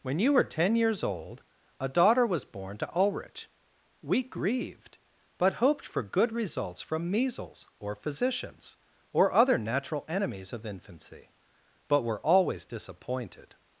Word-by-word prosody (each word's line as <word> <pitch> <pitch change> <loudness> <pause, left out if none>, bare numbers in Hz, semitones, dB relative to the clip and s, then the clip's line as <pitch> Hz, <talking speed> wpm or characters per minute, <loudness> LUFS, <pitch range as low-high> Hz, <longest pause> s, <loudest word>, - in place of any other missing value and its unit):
"When 135 +2 -3
you 255 +10 +4
were 265 - +6
ten 180 +8 +1
years 225 -3 +2
old, 85 -5 -5 0.4
a 135 - -1
daughter 215 - +6
was 175 - -1
born 95 +1 -10
to - - -6
Ulrich. 195 +3 -1 0.5
We 260 - +1
grieved, 250 -1 -4 0.4
but 190 +2 +3
hoped 280 +5 +2
for - - -3
good 220 - +2
results 195 - -3
from 165 +2 -3
measles, 245 +4 -2
or 105 0 -5
physicians, 155 - -3 0.3
or - - +4
other 255 +3 +6
natural 140 +6 -3
enemies 125 - -3
of 115 -1 -8
infancy, 95 -5 -12 0.5
but 145 -2 +3
were 115 -3 -3
always 185 +3 +3
disappointed. 115 +1 -7
160 Hz, 145 wpm, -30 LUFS, -, 0.5 s, were